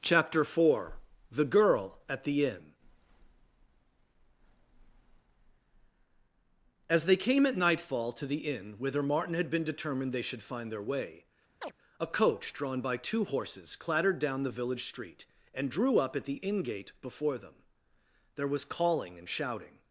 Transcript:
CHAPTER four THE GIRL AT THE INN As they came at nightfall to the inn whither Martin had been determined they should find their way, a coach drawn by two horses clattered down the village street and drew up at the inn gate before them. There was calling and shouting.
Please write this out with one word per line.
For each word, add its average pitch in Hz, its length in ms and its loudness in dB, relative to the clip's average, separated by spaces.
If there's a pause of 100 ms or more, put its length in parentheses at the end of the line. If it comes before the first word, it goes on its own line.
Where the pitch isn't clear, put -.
CHAPTER 160 400 4
four 135 540 2 (320)
THE 143 160 0
GIRL 135 540 4 (100)
AT 135 140 -6
THE 143 200 2
INN 87 300 -4 (4000)
As 160 160 4
they 185 100 8
came 269 300 4
at 262 100 0
nightfall 156 580 0
to - 120 -4
the 151 240 -4
inn 104 300 -8
whither 139 240 0
Martin 165 320 0
had 165 160 -2
been 165 120 0
determined 143 480 -2
they 123 120 -2
should 117 180 -6
find 117 300 -8
their 107 100 -6
way, 104 440 -6 (760)
a 170 60 0
coach - 480 0
drawn 131 260 -4
by 123 160 -2
two 220 280 0
horses 107 520 -4
clattered 165 420 0
down 135 240 -2
the 135 80 -2
village 123 340 -4
street - 420 -8 (260)
and 135 180 -4
drew 220 280 4
up 135 180 0
at 131 80 -2
the 139 140 -4
inn 196 240 -2
gate 107 300 -6 (100)
before 139 340 -4
them. 92 200 -14 (800)
There 143 120 -2
was 139 160 0
calling 135 540 0
and 87 100 -12
shouting. 120 520 -6 (100)